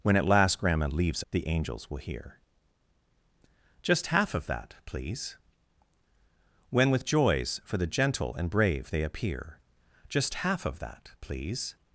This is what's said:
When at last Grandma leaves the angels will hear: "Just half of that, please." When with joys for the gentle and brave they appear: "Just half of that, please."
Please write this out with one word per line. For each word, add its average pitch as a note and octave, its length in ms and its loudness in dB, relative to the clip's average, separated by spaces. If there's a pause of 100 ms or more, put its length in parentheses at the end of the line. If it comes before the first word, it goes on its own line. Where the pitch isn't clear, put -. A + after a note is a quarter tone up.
When G2+ 140 4
at F#2+ 100 4
last G2 340 6
Grandma D#2+ 280 2
leaves D#2 420 0
the - 180 -2
angels D#2 420 -2
will C#2+ 80 -6
hear: - 420 -12 (1400)
"Just - 260 0
half - 260 0
of E2+ 120 -4
that, A#1 280 -6 (100)
please." - 540 -8 (1300)
When B2+ 220 4
with C3 160 2
joys F#2+ 580 2
for - 140 -6
the F2+ 80 2
gentle G#2 500 -2
and F2 140 -2
brave F2+ 420 2
they D#2 120 0
appear: D2+ 580 -6 (480)
"Just - 340 -4
half F#3 220 -2
of C#2 160 -4
that, - 300 -14 (100)
please." D2 560 -8 (180)